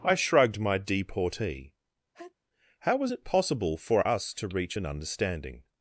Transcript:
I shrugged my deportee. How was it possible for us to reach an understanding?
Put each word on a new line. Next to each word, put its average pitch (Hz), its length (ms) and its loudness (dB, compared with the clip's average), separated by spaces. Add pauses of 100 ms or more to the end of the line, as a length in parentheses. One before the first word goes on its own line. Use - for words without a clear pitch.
I 185 120 4
shrugged 131 440 4
my 101 200 2
deportee. 92 960 -2 (1040)
How - 160 0
was 277 160 -2
it - 140 -8
possible 107 540 0
for - 280 4
us 107 300 0
to 107 140 -6
reach 92 300 -2
an 98 100 -4
understanding? 73 800 -6 (160)